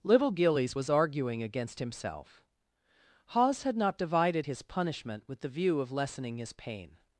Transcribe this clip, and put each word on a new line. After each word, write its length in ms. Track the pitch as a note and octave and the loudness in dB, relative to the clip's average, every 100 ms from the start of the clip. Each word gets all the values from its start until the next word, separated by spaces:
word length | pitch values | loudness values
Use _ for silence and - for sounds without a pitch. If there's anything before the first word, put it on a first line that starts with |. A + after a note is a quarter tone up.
Little 280 | F#3 A#3+ C#4 | 6 6 6
Gillies 440 | F3 E3+ D3 B2+ | 4 4 4 0
was 160 | C3+ C3 | -2 2
arguing 540 | D3 D#3+ C#3+ B2 A2+ | 4 4 0 -2 -2
against 360 | A2+ B2+ A#2 - | -4 -4 -6 -6
himself. 640 | B2 - G2 D2+ C#2 - _ _ _ _ _ _ _ _ _ | -8 -6 -8 -8 -14 -20 _ _ _ _ _ _ _ _ _
Hawes 380 | A#3 B3+ C4+ | 2 2 2
had 120 | C4+ A3+ | -2 0
not 220 | G3+ - | 0 0
divided 480 | E3+ E3 F3 E3 | 0 4 4 2
his 180 | C#3+ B2+ | -2 -8
punishment 640 | - F#3 F3 C#3+ A#2+ G#2+ - | -6 -4 -2 -4 -8 -10 -10
with 140 | C3+ | -10
the 80 | C#3+ | -8
view 320 | C3+ F#3 D3+ | 0 0 2
of 100 | B2 | -2
lessening 480 | C3+ C#3 - B2 A#2 | -4 -4 -6 -8 -8
his 140 | A2+ | -10
pain. 460 | - B2+ G#2+ E2 D#2+ _ | -12 -12 -12 -14 -20 _